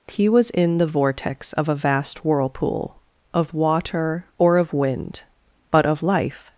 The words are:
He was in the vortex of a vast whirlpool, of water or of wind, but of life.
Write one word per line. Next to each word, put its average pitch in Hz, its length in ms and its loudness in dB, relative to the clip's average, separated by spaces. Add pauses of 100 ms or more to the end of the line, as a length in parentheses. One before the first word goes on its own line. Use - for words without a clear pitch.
He 208 200 0
was 233 220 4
in 170 280 2
the 170 100 2
vortex 139 640 -2
of 151 160 -2
a 151 60 0
vast 143 500 -2
whirlpool, - 720 -2 (360)
of 165 200 -2
water 160 720 -2 (120)
or 175 200 4
of 175 160 0
wind, 139 500 -4 (480)
but 156 140 4
of 147 160 0
life. 165 440 -2 (120)